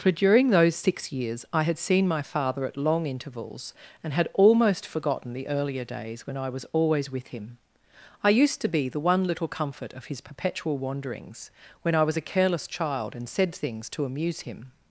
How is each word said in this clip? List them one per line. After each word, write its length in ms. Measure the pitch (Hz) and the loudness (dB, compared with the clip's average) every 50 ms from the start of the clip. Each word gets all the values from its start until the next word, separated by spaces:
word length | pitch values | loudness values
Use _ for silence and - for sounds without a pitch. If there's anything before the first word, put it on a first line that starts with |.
For 80 | - 185 | 4 2
during 400 | 170 - 196 190 208 247 269 262 | 2 4 4 6 6 6 6 6
those 260 | 214 170 170 170 160 | 6 6 6 6 2
six 360 | - - 196 - - - - | 2 0 0 0 0 -10 -8
years 340 | - 131 123 113 117 123 - _ - | -6 -4 -2 -4 -4 -6 -8 _ -2
I 80 | 160 | 0
had 160 | 156 165 165 | 0 0 -2
seen 300 | - - - 185 190 190 | -2 0 2 2 2 4
my 160 | 185 165 151 143 | 2 0 -2 -4
father 420 | - - 156 135 131 131 143 135 | -4 -2 -2 0 0 -2 -2 -4
at 100 | 127 - | -4 -4
long 300 | 139 143 156 160 165 165 | -2 0 2 2 2 0
intervals, 720 | 143 131 127 - 143 120 120 104 - - 127 - - _ - - - - _ - | -4 -6 -6 -8 -10 -10 -10 -10 -10 -12 -12 -14 -16 _ -20 -20 -20 -20 _ -8
and 100 | 156 135 | -2 0
had 140 | 170 170 - - | 0 0 0 4
almost 540 | - 196 214 226 226 233 214 185 - - | 8 8 8 8 8 4 4 2 0 -6
forgotten 460 | - - 160 - 151 135 - - 123 120 | -6 -6 -2 0 0 -2 -2 -4 -8 -8
the 140 | 127 131 | -8 -6
earlier 380 | - 147 143 143 143 131 131 123 | -2 -2 -2 -2 -2 -4 -6 -6
days 400 | - 120 117 110 113 113 117 - | -6 -8 -8 -8 -8 -10 -10 -10
when 100 | - 135 | -8 -6
I 140 | 135 135 131 | -6 -6 -6
was 160 | 127 131 - - - | -6 -8 -10 -2 0
always 380 | 160 165 156 156 147 139 135 | 2 2 4 2 0 0 -4
with 160 | 131 127 127 | -6 -8 -8
him. 320 | - - 113 104 117 120 _ _ _ _ _ _ _ _ - - - - _ - | -8 -12 -10 -10 -12 -14 _ _ _ _ _ _ _ _ -20 -20 -20 -14 _ 2
I 80 | 202 | 4
used 300 | 214 233 285 285 - - | 6 6 4 4 2 -2
to 60 | - | -2
be 220 | 185 160 156 135 127 | 0 0 0 -2 0
the 100 | - 151 | -4 0
one 260 | 151 175 180 185 185 | 2 2 4 4 2
little 220 | 180 170 - 170 | 0 0 -2 -4
comfort 460 | 156 - - 156 143 135 - 123 117 - | -6 -2 -4 -4 -4 -4 -8 -12 -10 -10
of 120 | 127 - | -14 -10
his 140 | - 143 - | -10 -10 -10
perpetual 600 | _ - 143 - - 185 - - - 160 147 135 | _ -16 -12 -4 -4 -4 -4 -2 -4 -4 -2 -2
wanderings, 720 | 135 131 139 139 135 131 117 - - - 226 - - - _ _ - - - _ _ | -4 -4 -4 -6 -6 -6 -8 -8 -10 -16 -16 -16 -18 -20 _ _ -20 -20 -20 _ _
when 100 | 170 165 | 2 4
I 80 | 160 | 4
was 160 | 156 151 151 | 4 4 2
a 140 | 160 - - | -2 -4 0
careless 340 | - 190 185 185 180 156 - | 2 2 4 4 2 -2 -4
child, 500 | - - - 170 151 139 127 110 107 - | -10 -6 -4 -2 -2 -2 -2 -4 -6 -6
and 140 | 120 120 - | -8 -10 -6
said 240 | - - 190 175 156 | 0 0 0 0 0
things 360 | - - 131 113 110 110 - | -6 -6 -6 -6 -8 -10 -10
to 160 | - - 143 | -6 -4 -4
amuse 340 | 127 131 143 160 170 160 - | -4 -2 -4 -4 -4 -4 -6
him. 320 | - 127 104 78 139 131 _ _ _ _ | -10 -10 -12 -12 -14 -18 _ _ _ _